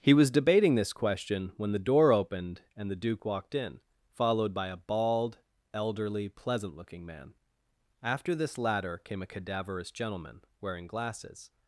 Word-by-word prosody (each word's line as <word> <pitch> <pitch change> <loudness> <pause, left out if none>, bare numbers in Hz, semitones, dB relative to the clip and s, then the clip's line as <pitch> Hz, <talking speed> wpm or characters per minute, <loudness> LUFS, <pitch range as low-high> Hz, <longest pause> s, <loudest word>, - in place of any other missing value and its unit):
He 140 - +9
was 145 -2 +8
debating 165 +5 +7
this 105 -5 +1
question 100 -3 -2
when 105 -1 -2
the 105 - 0
door 140 +11 +7
opened 90 -3 -1 0.2
and 105 -1 -7
the 100 - -4
Duke 115 +3 -3
walked 100 0 -5
in, 135 -6 -4 0.3
followed 110 -3 +2
by 95 0 -3
a 90 - -8
bald, 115 +5 0 0.3
elderly, 105 -1 -3
pleasant 105 -4 -5
looking 85 0 -15
man; 80 -6 -15 0.7
after 130 +9 -1
this 155 -5 -3
latter 100 -7 -1
came 100 0 -9
a 95 - -9
cadaverous 95 -2 -7
gentleman, 100 -9 -7 0.2
wearing 90 -4 -7
glasses. 115 +4 -8
105 Hz, 160 wpm, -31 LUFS, 95-115 Hz, 0.7 s, He